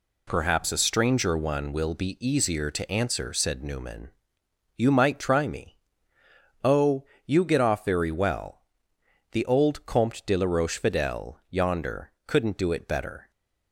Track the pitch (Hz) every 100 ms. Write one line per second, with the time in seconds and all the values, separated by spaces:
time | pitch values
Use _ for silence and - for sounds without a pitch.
0 | _ _ - 87 82 82 - 80 - -
1 | 117 127 98 80 78 71 73 73 80 82
2 | 92 - 123 143 - 78 76 - - 101
3 | 120 - 64 - - 67 71 67 62 55
4 | 60 _ _ _ _ _ _ - 120 131
5 | 139 139 - 135 139 71 - _ _ _
6 | _ _ _ _ _ _ 127 143 147 139
7 | _ _ - 151 175 151 120 107 - 90
8 | 82 80 95 60 50 - _ _ _ _
9 | _ _ _ 110 - 127 151 143 - 123
10 | 113 - - 92 92 85 82 - 110 85
11 | 69 60 53 - _ 90 90 87 67 50
12 | - _ - 151 113 95 90 76 - 71
13 | - - - _ _ _ _